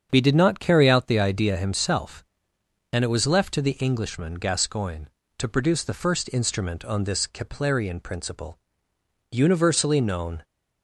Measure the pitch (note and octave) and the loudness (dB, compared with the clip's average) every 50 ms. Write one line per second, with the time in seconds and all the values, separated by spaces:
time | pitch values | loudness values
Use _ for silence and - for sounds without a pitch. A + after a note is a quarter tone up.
0 | _ _ - C3 B2 C#3 C#3 D#3 F3+ G3+ G3+ - - - F3 D#3+ C#3+ C3 B2+ B2+ | _ _ 2 4 4 6 4 6 4 4 2 0 0 4 6 6 6 6 6 4
1 | - - A#2+ G#2+ G2+ G2 G2 G2 A2 G#2 F#2+ E2+ F#2+ G2 G2 - - - E3 A2+ | 2 2 0 2 2 0 0 0 0 0 0 -2 -2 -4 -2 -2 -2 -2 -2 -2
2 | - - - - _ _ _ _ _ _ _ _ _ _ _ _ _ _ - A#2+ | -4 -8 -18 -20 _ _ _ _ _ _ _ _ _ _ _ _ _ _ 0 0
3 | B2 A#2 A#2 A#2 - C#3 E3 G3 F#3+ - - D#3 C#3 C#3 C3 - C3 C3 C3 A2+ | 0 2 0 0 2 2 2 2 0 0 -4 -2 -2 -2 -2 0 -2 -2 0 -2
4 | G#2 - - - F2 E2 E2+ F2 G#2 F#2+ F#2 - - - - G#2+ G2+ F2+ D#2+ D#2+ | -4 -6 -6 -10 -8 -8 -8 -4 -4 -4 -2 -2 -2 -4 -2 -6 -6 -6 -8 -10
5 | D#2 - _ _ _ _ _ - - A#2+ - C3+ B2+ E3 E3+ - - - A2 - | -14 -16 _ _ _ _ _ -8 -8 -2 -2 0 0 0 -2 0 -4 -6 -8 -4
6 | - F3 F3 - - - - B2 A#2 - - A#2+ F#2+ F2+ E2+ E2 - - A2 G#2 | -2 -2 -2 -2 -4 -4 -4 -2 -2 -2 -4 -4 -4 -4 -6 -8 -8 -6 -4 -2
7 | G2 F#2+ F#2+ - - - - - - _ - - C#3+ C#3+ C#3 B2 G#2+ F#2 F2 E2+ | -2 -2 -2 -4 -6 -6 -8 -12 -12 _ -6 -4 -2 -2 0 -2 -2 -4 -6 -8
8 | _ - F#2 F2 - - F#2 - E2 D#2+ E2 _ _ _ _ _ _ _ _ _ | _ -8 -10 -8 -8 -10 -10 -10 -12 -14 -14 _ _ _ _ _ _ _ _ _
9 | _ _ _ _ _ _ - A#2 C#3 E3+ F#3+ D#3+ E3 E3+ D3+ - - D3 D3+ C#3+ | _ _ _ _ _ _ 0 2 4 4 4 4 2 2 2 2 0 2 2 2
10 | B2 G#2 F#2 F2 E2+ E2+ E2+ E2 - _ _ _ _ _ _ _ | 2 0 -2 -4 -4 -6 -8 -10 -12 _ _ _ _ _ _ _